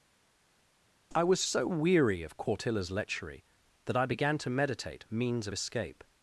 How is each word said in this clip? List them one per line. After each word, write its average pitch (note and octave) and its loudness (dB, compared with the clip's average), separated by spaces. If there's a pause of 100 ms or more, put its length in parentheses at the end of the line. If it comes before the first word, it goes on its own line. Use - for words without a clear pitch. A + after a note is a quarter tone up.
(1120)
(I E3 4
was F3+ 4
so - 0
weary D3+ 4
of - -12
Quartilla's G#2 -2
lechery F2+ -6 (400)
that B2 -2
I C3 2
began C#3+ 0
to C#3 -4
meditate B2 -2
means A#2+ -2
of G2+ -6
escape. F#2+ -6 (200)